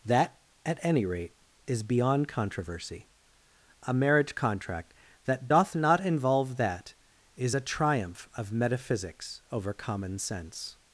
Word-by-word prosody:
That, - - +3 0.3
at 165 -1 -1
any 160 -10 +4
rate, 90 -2 -5 0.3
is 120 -4 -1
beyond 130 +5 +3
controversy; 95 -6 -6 0.8
a 125 - -1
marriage 145 +3 +5
contract 95 -6 -3 0.3
that 130 -1 -1
doth 165 +9 +6
not 165 +2 +6
involve 135 -7 +2
that, 105 -8 -2 0.4
is 125 +1 0
a 140 - +2
triumph 130 - 0
of 110 -3 -7
metaphysics 120 -5 -2
over 100 +1 -3
common 100 -2 -6
sense. 90 -5 -6
125 Hz, 125 wpm, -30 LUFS, 100-140 Hz, 0.8 s, doth